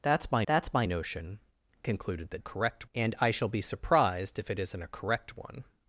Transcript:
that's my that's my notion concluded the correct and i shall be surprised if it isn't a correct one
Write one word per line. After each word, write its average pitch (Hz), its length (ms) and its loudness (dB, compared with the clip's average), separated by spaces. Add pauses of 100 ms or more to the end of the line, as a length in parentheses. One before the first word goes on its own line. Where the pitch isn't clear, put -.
that's - 300 2
my 117 140 4
that's 156 280 2
my 120 120 4
notion 87 540 -4 (460)
concluded 95 460 -2
the 92 100 -8
correct - 560 -2
and 113 260 2
i 117 100 6
shall 113 180 0
be 107 120 0
surprised 98 760 2
if - 100 -8
it 98 100 -2
isn't 92 240 -4
a 85 40 -10
correct - 500 -4
one - 280 -14 (240)